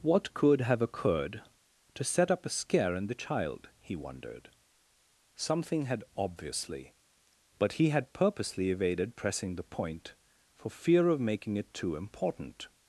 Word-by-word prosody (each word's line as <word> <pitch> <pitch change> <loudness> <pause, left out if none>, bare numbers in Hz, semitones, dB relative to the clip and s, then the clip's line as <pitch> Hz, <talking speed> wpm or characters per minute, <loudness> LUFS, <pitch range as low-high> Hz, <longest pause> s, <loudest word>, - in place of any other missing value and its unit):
What 165 +6 +3
could 145 -2 +6
have 125 -1 +2
occurred 115 - 0 0.5
to - - -5
set 175 +3 +4
up 185 - +1
a - - -5
scare 90 -1 +2
in 95 +2 -3
the 120 - -3
child, 125 - -4
he - - -8
wondered? 65 0 -12 0.9
Something 160 -1 -1
had 125 -6 -3
obviously 85 -7 -5 0.6
but 105 0 +2
he 160 0 +5
had 140 -3 0
purposely 185 - +1
evaded 90 +3 0
pressing 100 -2 -2
the 90 - -8
point 80 0 -7 0.4
for - - -9
fear 175 +1 +5
of 160 -4 +3
making 105 -2 -1
it 105 - -7
too - - -3
important. - - -6
115 Hz, 150 wpm, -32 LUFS, 95-155 Hz, 0.9 s, could